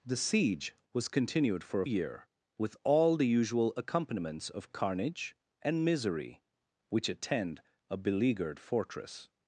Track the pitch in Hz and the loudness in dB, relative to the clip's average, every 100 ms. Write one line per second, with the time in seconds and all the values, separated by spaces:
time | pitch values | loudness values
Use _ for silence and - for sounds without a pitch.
0 | 123 123 - 220 143 80 - _ _ 123 | -2 -2 2 4 4 0 -6 _ _ -4
1 | - 143 120 165 131 90 - 101 92 101 | 0 0 0 2 2 0 -2 -2 0 0
2 | 73 57 - _ _ - 107 - - 151 | -2 -8 -18 _ _ -4 -4 -2 4 6
3 | 165 165 127 117 110 117 113 - - 170 | 6 4 4 4 4 2 2 0 -2 -2
4 | 151 107 82 78 - 101 - - 101 92 | -2 -4 -4 -6 -8 -10 -12 -4 -2 0
5 | 127 175 - _ _ _ - 160 165 160 | -2 -4 -12 _ _ _ -2 0 2 2
6 | 110 80 62 62 _ _ _ _ _ 113 | 0 -2 -6 -14 _ _ _ _ _ -2
7 | - 90 - 131 90 78 _ _ _ 95 | -2 -6 -2 -2 -2 -8 _ _ _ -2
8 | 101 98 127 104 82 71 - 120 98 - | 0 2 2 2 -4 -6 -4 -2 -2 -8
9 | - - - _ | -12 -16 -20 _